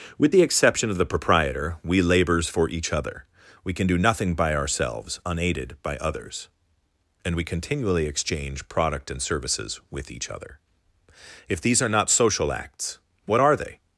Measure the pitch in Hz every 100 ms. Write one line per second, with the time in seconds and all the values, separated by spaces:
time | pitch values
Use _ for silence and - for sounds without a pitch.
0 | - - 147 190 170 - 127 - 113 90
1 | 90 82 - 87 71 64 78 82 80 92
2 | 87 90 90 85 82 87 80 82 - 76
3 | - - _ _ - - - 90 92 87
4 | 110 110 95 82 80 76 69 - 64 57
5 | - - 90 85 87 - 64 - 73 73
6 | 80 76 - - - _ _ _ _ _
7 | _ _ - 85 82 87 - 147 107 87
8 | 76 69 - 80 69 67 - - 80 73
9 | - 65 - 78 64 - 53 - _ 69
10 | - 58 - 50 - - _ _ _ _
11 | _ _ - - _ 95 117 120 120 107
12 | 95 - 113 - 76 64 - - - -
13 | _ _ - 104 139 123 - - _